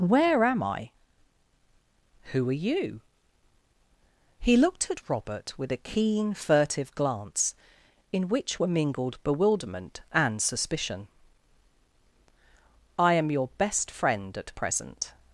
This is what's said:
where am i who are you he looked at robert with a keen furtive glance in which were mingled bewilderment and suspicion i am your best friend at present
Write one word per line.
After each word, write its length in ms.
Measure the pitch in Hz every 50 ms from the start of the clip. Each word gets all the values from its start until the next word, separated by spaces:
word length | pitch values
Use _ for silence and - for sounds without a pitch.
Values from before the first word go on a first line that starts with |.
where 420 | 180 175 226 277 330 339 320 240 220
am 180 | 247 262 208 95
i 260 | 98 101 - 110 - _ _ _ _ _ _ _ _ _ _ _ _ _ _ _ _ _ _ _ _ _ _ _ _ _ _ _ -
who 180 | - 131 123 127
are 40 |
you 480 | 135 147 165 220 302 392 - 113 107 110 _ _ _ _ _ _ _ _ _ _ _ _ _ _ _ _ _ _ _ _ _ _ _ _ _ _ _ _
he 160 | - 240 240
looked 360 | 240 285 359 370 - - -
at 180 | 359 - _ -
robert 480 | 139 113 - - 104 101 - - -
with 140 | - 135 135
a 60 | 131
keen 580 | - _ - - 220 220 220 214 208 214 208 202
furtive 580 | - - - 156 147 147 147 - - 135 -
glance 640 | _ - 143 139 123 101 104 95 _ - - - - _ _ - _ _ _ _ _ _ _ _
in 160 | - 185 185 175
which 320 | 220 277 - - - -
were 80 | 196
mingled 560 | 185 175 165 151 147 131 - 127 127 120 -
bewilderment 800 | _ 143 147 147 196 214 220 190 - 101 92 92 92 - _ - - _
and 320 | - 160 151 120 107 107
suspicion 640 | - - 127 - - - 160 - - - 98 95 95 - _ _ - - _ _ _ _ _ _ _ _ _ _ _ _ _ _ _ _ _ _ _ _ _ _ _ _ _ _ _ _ _ _ _ _ _ -
i 140 | 175 175
am 180 | 170 165 156 151
your 160 | 147 139 131 131 -
best 320 | - 196 208 - - - -
friend 480 | - - - 143 117 101 98 95 92
at 160 | 104 - - -
present 560 | - - 85 - - - 64 55 _ - - - _ _ _